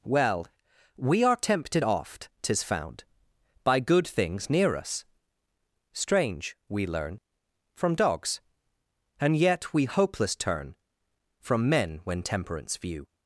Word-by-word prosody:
Well, 120 -9 +2 0.5
we 170 - +3
are 250 0 +7
tempted 175 - +1
oft, - - -2
'tis - - +1
found, - - -5 0.6
By 130 0 +4
good 170 +5 +4
things 95 +5 -2
near 180 +4 +4
us! - - -5 0.9
Strange, - - 0
we 100 -1 -2
learn 80 -4 -5 0.6
From 175 -2 +1
dogs, - - +1 0.8
and 145 +2 +3
yet 180 +2 +3
we 150 -3 +4
hopeless 130 - +1
turn 75 -8 -4 0.6
From 120 +1 +1
men 95 - +1
when 90 -1 -4
temperance 90 -5 -4
view! 80 -6 -9
125 Hz, 120 wpm, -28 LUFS, -, 0.9 s, are